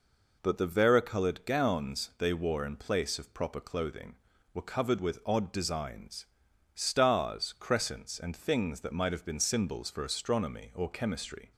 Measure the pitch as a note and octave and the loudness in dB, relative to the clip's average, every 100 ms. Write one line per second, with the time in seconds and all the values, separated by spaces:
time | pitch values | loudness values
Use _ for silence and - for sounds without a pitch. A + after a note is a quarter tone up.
0 | _ _ _ _ F#2+ F2+ F#2 F2 A2+ B2 | _ _ _ _ -2 0 0 4 8 6
1 | - G#2+ F#2 E2+ - C#3 C3 E2 C#2 C2+ | 4 0 0 0 -2 2 2 2 -2 -6
2 | - _ F2 F2 E2+ D2+ C#2+ C#2+ - G2 | -8 _ 0 2 0 0 -2 -6 -2 0
3 | D2+ - - - E2 C#2 - F2 D#2 - | 0 -6 -8 -4 -4 -4 -6 -4 -2 -6
4 | - - _ _ _ F2 - - B2 A2 | -14 -18 _ _ _ -10 -4 -2 2 2
5 | F2 E2 - A2 F2+ G2+ E2 D#2+ C#2+ A1 | 2 -2 2 2 2 -2 -2 -2 -4 -10
6 | - - - _ _ _ _ - - - | -14 -14 -16 _ _ _ _ -6 0 6
7 | B2+ G#2+ B1+ G#1 - - - A#2+ - A#1 | 6 6 2 -4 -8 -10 0 0 0 -6
8 | - - F2 E2+ - C#3 F2+ C#2+ C2 D#2+ | -10 -8 -6 -4 0 2 2 -2 -4 0
9 | F#2 F2 - D2+ - A#2+ F#2 A#1+ A#1+ - | 0 0 -4 -2 0 2 0 -2 -6 -6
10 | C#2 - - A#2 E2+ A1+ - - F2 - | -4 -4 0 0 0 -6 -12 -4 -4 0
11 | A2+ E2+ - - - | -2 -2 -6 -12 -14